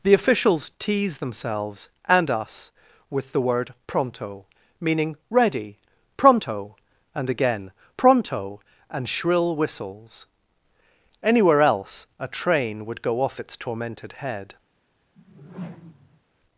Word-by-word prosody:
The 195 +1 +6
officials 195 - +3
tease 200 -7 -1
themselves 105 -6 -6 0.2
and 180 -5 +5
us 110 -3 -4 0.4
with 135 -1 -5
the - - +1
word 125 0 -1
pronto, 100 -6 -5 0.3
meaning 160 -2 -1
ready! 205 - +2 0.4
Pronto! 110 - +4 0.4
And 135 -3 -4
again 120 -7 -1 0.2
Pronto! 160 - +3 0.3
And 135 -6 -5
shrill 170 -1 +1
whistles. 115 -8 -4 1.0
Anywhere 195 -10 +6
else 100 -9 +1
a - - -6
train 120 -11 -1
would 115 +1 -9
go 115 +3 -1
off 135 -1 -2
its - - -8
tormented 115 -3 -8
head. 105 -8 -8
130 Hz, 105 wpm, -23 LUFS, 110-170 Hz, 1.0 s, The